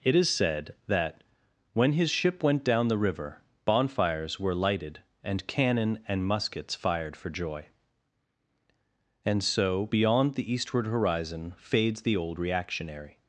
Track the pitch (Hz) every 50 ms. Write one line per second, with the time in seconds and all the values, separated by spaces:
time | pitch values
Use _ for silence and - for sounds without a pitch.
0 | _ 131 131 175 180 - - - 98 82 78 76 76 - - _ _ - 104 90
1 | 82 78 - _ - _ _ _ _ _ _ _ _ _ _ 113 123 143 147 165
2 | 175 151 - - - 180 180 - - 147 143 143 143 127 117 113 120 117 113 104
3 | 104 98 85 82 76 73 - - _ _ _ _ _ - 107 120 135 131 - -
4 | 95 85 80 80 80 80 - - 98 95 90 87 92 98 101 92 85 76 76 -
5 | _ _ _ _ - 101 98 98 - - - - 135 127 123 117 110 110 110 107
6 | - - 101 95 92 95 104 107 - - - 80 - - - - - 92 85 82
7 | 80 78 76 - - 87 78 90 87 80 76 76 78 - _ _ _ _ _ _
8 | _ _ _ _ _ _ _ _ _ _ _ _ _ _ _ _ _ _ _ _
9 | _ _ _ _ _ 107 107 101 95 - - - 98 92 92 95 104 107 - 107
10 | 110 110 113 127 135 143 139 - 98 104 123 123 - - - 123 110 110 113 120
11 | 107 92 82 82 82 80 82 80 82 85 92 - - - - 110 110 113 110 110
12 | - 117 107 92 82 82 85 - 85 90 90 90 87 - - - 85 80 76 73
13 | 76 71 - _ _